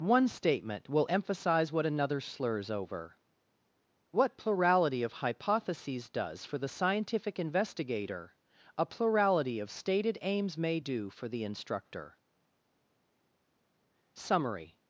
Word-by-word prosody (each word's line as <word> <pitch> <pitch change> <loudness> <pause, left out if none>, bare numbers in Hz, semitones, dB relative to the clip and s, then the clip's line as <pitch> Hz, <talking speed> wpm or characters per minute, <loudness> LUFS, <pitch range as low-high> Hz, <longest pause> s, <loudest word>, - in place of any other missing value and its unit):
One 250 +8 +6
statement 110 - -1
will 150 +1 +3
emphasize 170 -4 +2
what 160 -1 +2
another 145 -2 0
slurs 110 -6 -3
over. 85 -5 -6 0.9
What - - +3
plurality 180 - +4
of 115 -1 -2
hypotheses 140 - -2
does - - -5
for 145 - -5
the 140 - -2
scientific 210 +4 -1
investigator, 130 - -2 0.4
a 165 - +3
plurality 195 - +3
of 105 0 -6
stated 210 +3 0
aims 195 -2 -1
may 165 0 0
do 130 -9 -4
for 120 +5 -9
the 115 -2 -4
instructor. 105 +1 -7 1.9
Summary. 80 0 -1
155 Hz, 115 wpm, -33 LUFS, 120-190 Hz, 1.9 s, One